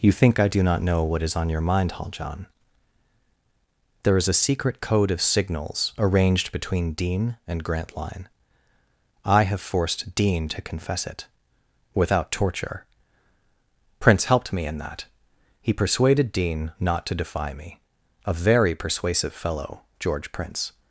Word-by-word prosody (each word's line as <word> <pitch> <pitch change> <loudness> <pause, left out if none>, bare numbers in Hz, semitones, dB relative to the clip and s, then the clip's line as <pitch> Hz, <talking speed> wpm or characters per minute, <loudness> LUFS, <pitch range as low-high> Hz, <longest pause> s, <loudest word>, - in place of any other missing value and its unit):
You 105 - +7
think 120 +2 +5
I 105 - +6
do 100 -1 +1
not 85 -2 +2
know 85 -2 +1
what 80 +1 -1
is 80 0 -1
on 80 0 -1
your 80 -1 -2
mind, 90 +1 +1
Haljan? - - -10 1.5
There 100 -2 +4
is 95 0 +3
a 90 -4 +6
secret 135 -2 +1
code 105 -3 +2
of 90 -1 -2
signals 90 -8 +1
arranged 95 -2 +3
between 85 -4 -3
Dean 95 +7 -2
and 85 -2 -5
Grantline. 80 0 -7 1.0
I 105 +2 +6
have 100 -1 -3
forced 90 +1 -2
Dean 90 -6 +1
to - - -6
confess - - -4
it. - - -11 0.7
Without - - +1
torture! - - -3 1.1
Prince 105 -5 +7
helped 125 -1 +2
me 85 -4 -3
in 75 0 -6
that. 75 -1 -10 0.6
He - - 0
persuaded 135 -1 +3
Dean 80 -4 -3
not 85 -2 -1
to - - -3
defy 75 -2 -5
me. 75 +2 -15 0.5
A - - -1
very 105 +2 +4
persuasive 85 +2 0
fellow, 80 -4 -7 0.2
George - - -4
Prince. - - -5
90 Hz, 145 wpm, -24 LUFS, 80-100 Hz, 1.5 s, You